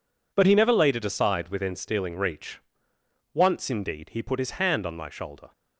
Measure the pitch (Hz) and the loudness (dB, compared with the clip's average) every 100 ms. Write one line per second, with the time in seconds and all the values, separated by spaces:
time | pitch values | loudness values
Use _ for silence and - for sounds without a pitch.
0 | _ _ _ - 190 202 220 226 151 120 | _ _ _ 2 6 6 6 4 4 2
1 | 101 - 110 92 85 95 95 92 - 107 | -4 0 2 2 -2 -4 -4 -6 -4 -4
2 | 90 85 95 - - - _ _ _ _ | -2 -4 -4 -4 -14 -16 _ _ _ _
3 | _ _ _ 143 185 165 - 113 92 76 | _ _ _ 2 2 2 -4 -4 -4 -8
4 | 78 113 - 131 127 - 190 139 90 82 | -8 -8 -4 -4 -4 -4 -2 -2 -4 -8
5 | 78 - 78 73 - _ _ | -12 -10 -12 -12 -20 _ _